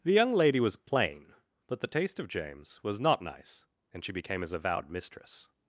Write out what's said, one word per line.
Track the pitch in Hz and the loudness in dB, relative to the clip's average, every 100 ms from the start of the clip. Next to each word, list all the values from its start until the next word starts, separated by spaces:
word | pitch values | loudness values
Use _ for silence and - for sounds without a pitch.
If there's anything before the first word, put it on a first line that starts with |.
The | 170 | 4
young | 202 247 | 4 6
lady | 220 156 135 | 6 6 6
was | 113 | 2
plain: | - - 131 90 73 73 _ _ _ _ | 0 0 2 2 -2 -20 _ _ _ _
but | 127 | -6
the | 127 | -2
taste | 151 185 - | -2 -2 -6
of | 87 | -6
James | 92 76 71 73 - | -6 -6 -12 -18 -8
was | 104 104 | -6 0
not | 151 131 | 2 2
nice: | 85 67 - - _ _ _ | -2 -12 -16 -18 _ _ _
and | 87 | -12
she | - | -8
became | 90 - 95 | -8 -4 -4
his | 82 | -4
avowed | 85 90 85 71 | -4 -2 -4 -4
mistress. | 87 - - - - - _ | -10 -10 -14 -16 -16 -18 _